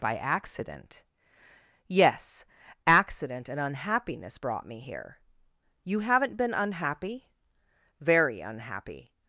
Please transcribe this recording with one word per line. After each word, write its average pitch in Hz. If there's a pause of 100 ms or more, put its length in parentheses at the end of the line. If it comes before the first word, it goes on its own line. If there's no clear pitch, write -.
"By 113
accident?" - (800)
"Yes, - (420)
accident 151
and 135
unhappiness 143
brought 117
me 113
here." 92 (640)
"You 202
haven't 247
been 240
unhappy?" 190 (720)
"Very 147
unhappy." 104 (160)